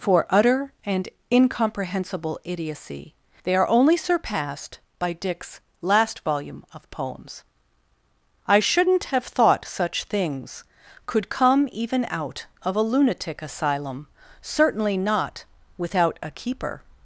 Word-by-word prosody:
For 185 -4 +4
utter 250 +7 +4
and 190 -2 -2 0.2
incomprehensible 195 -9 +1
idiocy 155 - -8 0.3
they 185 +1 +1
are 190 0 +4
only 260 +8 +6
surpassed 210 - -3 0.2
by 175 -1 -2
Dick's 175 0 -7 0.2
last 210 +5 +2
volume 150 -2 -4
of - - -17
poems. - - -9 1.0
I 205 +2 +7
shouldn't 360 - +4
have 255 -1 +2
thought 235 -2 +4
such 175 -2 -3
things 160 -10 -4 0.4
could 220 -4 -1
come 265 +2 +4
even 235 +2 -2
out 150 -4 -6 0.2
of 185 +2 -2
a 215 - +3
lunatic 225 - +1
asylum, 145 -2 -4 0.3
certainly 215 -10 +2
not 205 +2 -1 0.3
without 175 -1 +1
a 155 - -8
keeper. 255 - -7
195 Hz, 120 wpm, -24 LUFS, 170-245 Hz, 1.0 s, I